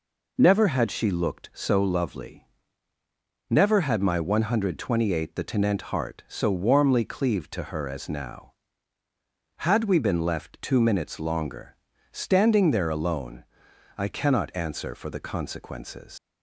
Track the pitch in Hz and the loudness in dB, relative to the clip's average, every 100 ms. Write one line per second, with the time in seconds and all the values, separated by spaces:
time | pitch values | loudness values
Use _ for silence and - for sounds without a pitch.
0 | _ _ _ - 147 196 208 131 113 - | _ _ _ 4 6 6 2 2 0 0
1 | 107 87 85 - - - - 98 98 87 | 0 0 -2 -4 -16 -10 0 2 2 0
2 | 85 67 57 - _ _ _ _ _ _ | -2 -6 -12 -16 _ _ _ _ _ _
3 | _ _ _ _ _ 123 202 214 139 107 | _ _ _ _ _ 4 4 4 2 2
4 | 95 87 82 107 110 117 95 80 - 117 | 2 0 0 0 0 0 -2 -4 -2 0
5 | 110 82 80 - 85 107 101 101 - 92 | 0 0 -2 -6 -4 0 0 -2 -4 -4
6 | 60 - _ - 110 95 101 143 143 123 | -4 -10 _ -4 -2 0 2 4 4 2
7 | 110 - 135 101 - - 78 80 69 69 | -2 -2 -2 -2 -4 -8 -6 -6 -6 -8
8 | - 73 64 55 - _ _ _ _ _ | -6 -6 -6 -12 -18 _ _ _ _ _
9 | _ _ _ _ _ _ 156 214 208 180 | _ _ _ _ _ _ 0 2 4 2
10 | 107 87 85 80 - - - 131 117 101 | 4 2 0 -2 -6 -14 0 2 4 2
11 | 76 - 80 82 76 60 52 _ _ _ | -2 -6 -2 -2 -4 -8 -16 _ _ _
12 | _ - - 185 226 208 180 110 82 78 | _ -14 0 4 4 4 4 2 0 0
13 | 85 78 62 60 - _ _ _ _ - | 0 -2 -6 -14 -20 _ _ _ _ -6
14 | 101 - 147 127 78 87 82 - 67 60 | -6 -2 0 0 -2 -4 -6 -6 -10 -8
15 | 78 78 - 90 73 - - 64 57 - | -8 -8 -6 -6 -6 -10 -10 -12 -12 -16
16 | - - _ _ | -16 -20 _ _